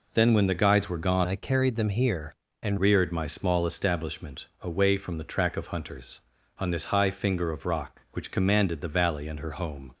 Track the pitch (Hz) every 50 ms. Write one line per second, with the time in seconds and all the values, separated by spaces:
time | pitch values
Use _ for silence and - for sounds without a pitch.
0 | _ _ _ 113 113 120 113 107 101 95 92 85 104 101 101 104 95 - 90 82
1 | 82 92 92 92 90 90 98 - - - 135 131 131 131 113 113 107 104 95 110
2 | 131 123 95 80 73 76 - _ _ _ _ _ - 104 101 98 98 104 101 95
3 | 90 82 85 82 80 82 - - - 92 90 87 85 85 - - - 95 87 85
4 | 82 78 - - - 73 65 - - _ _ _ - 90 82 92 98 98 101 95
5 | - - 87 80 76 - - - - - - 98 82 - - 85 78 - 69 65
6 | - - - - _ _ _ _ _ _ _ - 98 90 87 82 - - 101 101
7 | 101 98 95 - - 101 92 85 87 85 78 73 - 90 85 78 71 - _ -
8 | _ _ _ 90 87 - - 110 95 95 104 107 101 85 85 73 - 80 73 90
9 | 87 87 78 73 73 78 78 73 73 80 76 - 90 80 73 69 67 65 - -